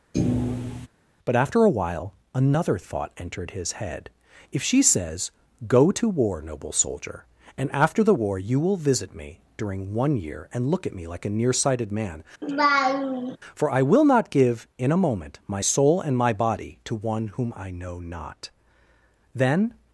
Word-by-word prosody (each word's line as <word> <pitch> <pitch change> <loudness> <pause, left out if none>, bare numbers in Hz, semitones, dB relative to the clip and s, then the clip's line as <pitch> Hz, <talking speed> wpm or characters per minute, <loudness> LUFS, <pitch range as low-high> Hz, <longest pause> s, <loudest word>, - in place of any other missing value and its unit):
But 125 - 0
after 140 - +4
a 215 - +8
while 90 - -3 0.2
another 140 +6 +2
thought - - -8
entered - - -10
his - - -5
head: - - -10 0.4
if - - -4
she 265 +1 +5
says, 90 - +4 0.4
"Go 130 - +6
to 230 +2 0
war, 105 - -1
noble 75 -1 -12
soldier, - - -1 0.3
and 135 +1 -4
after 160 +9 +3
the 215 -1 +6
war 100 - -2
you 120 +8 -1
will 190 +6 +1
visit 135 - 0
me 75 -2 -17
during 95 -1 -7
one 135 +6 +1
year 75 -3 -10
and 125 +4 -2
look 185 0 -1
at - - -9
me 85 -3 -11
like 85 +2 -12
a - - -4
nearsighted 125 +1 +1
man, 100 -7 -6 1.3
for 150 -1 0
I 130 +1 +2
will 150 - +6
not 255 -7 +5
give 125 -5 +2
in 130 +3 0
a 180 +4 +3
moment 95 - -3
my 100 -1 -5
soul 145 - +4
and 135 -5 -1
my 120 -1 +3
body 110 -1 -3
to - - -5
one 110 0 -4
whom 120 +3 -5
I 95 0 -11
know 90 -1 -11
not!" 85 -5 -12 0.9
Then 155 - +1
120 Hz, 170 wpm, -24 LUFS, 95-145 Hz, 1.3 s, a